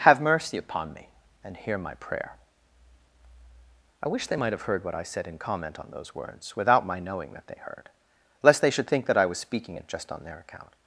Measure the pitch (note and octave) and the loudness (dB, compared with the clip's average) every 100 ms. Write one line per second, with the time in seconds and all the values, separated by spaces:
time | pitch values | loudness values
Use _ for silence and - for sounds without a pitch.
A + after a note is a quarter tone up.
0 | D#3+ C3+ D3+ D#3+ - - - F2 D#2+ - | 10 8 6 2 0 -8 -6 -6 -6 -12
1 | - - _ _ G#2 F2+ - G2+ D#2+ - | -18 -20 _ _ -16 -10 -4 -4 -4 -10
2 | - - - - _ _ _ _ - _ | -8 -6 -6 -12 _ _ _ _ -20 _
3 | _ _ - - - - - _ _ _ | _ _ -20 -20 -20 -20 -20 _ _ _
4 | C#3+ A#3+ - D#3 A#2 G2+ - F#2+ F2+ D#2+ | -6 -4 -4 -2 0 -2 -2 -2 -2 -6
5 | F2 G2 F2 E2 - G2 D#2+ D#2+ - - | -6 -6 -8 -8 -6 -4 -6 -10 -14 -14
6 | - D#2 - - - - G#2 B2 F#2+ F2+ | -12 -12 -12 -12 -12 0 6 6 4 -6
7 | F2+ F#2+ D2 - - - - - - _ | -6 -8 -8 -14 -16 -14 -14 -14 -18 _
8 | _ _ _ _ C#3+ D3 D3 C3+ B2 C#3 | _ _ _ _ 6 8 2 2 0 0
9 | B2 G#2 F#2 F2 - A#2 G#2 E2 - - | 2 4 4 0 -6 -6 -6 -14 -10 -12
10 | - - D#2 E2 - - - _ | -10 -12 -12 -16 -16 -18 -18 _